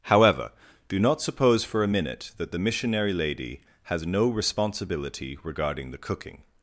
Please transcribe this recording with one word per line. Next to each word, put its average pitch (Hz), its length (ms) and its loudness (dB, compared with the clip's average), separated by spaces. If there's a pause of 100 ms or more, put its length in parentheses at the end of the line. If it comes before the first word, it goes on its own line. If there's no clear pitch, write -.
However, 101 460 6 (360)
do 98 100 -2
not 131 240 2
suppose 120 420 2
for 110 200 -2
a 101 100 0
minute 80 460 -2
that 80 160 -6
the 87 60 -4
missionary 107 540 0
lady 69 500 -4 (220)
has 82 220 -4
no 101 220 2
responsibility 90 1120 -4
regarding 73 480 -6
the 64 80 -14
cooking. - 440 -10 (200)